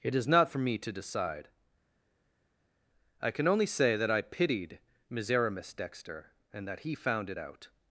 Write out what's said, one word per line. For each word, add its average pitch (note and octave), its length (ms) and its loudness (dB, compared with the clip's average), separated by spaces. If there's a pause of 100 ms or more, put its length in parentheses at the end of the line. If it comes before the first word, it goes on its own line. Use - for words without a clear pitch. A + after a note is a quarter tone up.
It A#2+ 140 -2
is A#2+ 120 2
not E3 220 6
for - 80 -4
me B2+ 220 0
to - 120 -6
decide. F2+ 580 -4 (1700)
I A#2 100 0
can D3 160 0
only G#3 200 4
say B2 280 4
that G#2+ 160 2
I G#2+ 100 4
pitied G#2 580 -2 (300)
Miserrimus A2+ 640 0
Dexter E2 600 -10 (200)
and G2+ 140 -8
that F#2+ 140 -8
he D#3 160 -6
found A2 340 -2
it F2+ 80 -6
out. D2+ 320 -10 (240)